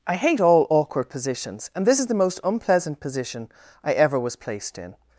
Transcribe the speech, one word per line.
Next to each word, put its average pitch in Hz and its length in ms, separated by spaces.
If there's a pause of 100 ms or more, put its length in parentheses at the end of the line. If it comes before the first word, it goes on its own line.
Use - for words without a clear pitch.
"I 175 80
hate 254 260
all 170 300
awkward 151 400
positions, 123 640
and 190 120
this 269 160
is 262 80
the 240 60
most 185 300
unpleasant 180 560
position 127 500 (340)
I 147 100
ever 139 260
was 120 160
placed - 420
in. 90 180 (240)